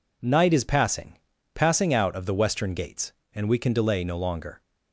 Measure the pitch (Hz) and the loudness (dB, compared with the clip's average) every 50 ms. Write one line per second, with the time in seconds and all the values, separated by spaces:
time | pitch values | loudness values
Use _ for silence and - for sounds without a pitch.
0 | _ _ _ _ - 120 135 160 175 180 165 135 107 - 143 143 123 104 - - | _ _ _ _ -2 0 2 4 4 4 4 2 2 0 0 2 2 0 -2 -6
1 | - - - _ _ _ _ _ _ _ _ - 151 165 165 - 202 170 135 113 | -8 -14 -20 _ _ _ _ _ _ _ _ 0 2 2 2 2 2 2 2 2
2 | 101 92 - 95 90 98 98 95 107 104 - - 107 95 90 90 85 - - - | 2 2 -2 -4 -4 -2 0 2 2 0 0 -2 -4 -4 -4 -4 -6 -8 -8 -10
3 | - - _ _ _ _ _ 107 104 104 120 117 - 131 113 113 110 110 104 92 | -10 -10 _ _ _ _ _ -6 0 0 0 0 0 0 0 2 2 2 0 0
4 | 87 87 87 87 90 90 87 82 - - - - _ _ _ _ _ _ | -2 -4 -4 -2 -2 -2 -4 -4 -8 -12 -14 -16 _ _ _ _ _ _